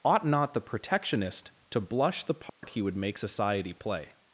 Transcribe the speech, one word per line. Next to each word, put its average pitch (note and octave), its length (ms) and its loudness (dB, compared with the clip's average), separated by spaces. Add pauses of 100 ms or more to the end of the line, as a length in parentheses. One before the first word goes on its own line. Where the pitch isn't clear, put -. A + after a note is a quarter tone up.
Ought E3+ 220 4
not D3 300 2
the A2 60 2
protectionist - 880 -2 (180)
to - 100 0
blush B2+ 440 0
the E3 100 0
part - 360 -10
he A#2 120 -4
would F#2+ 160 0
make G2 220 -2
society G2 560 0
play? E2+ 400 -6 (200)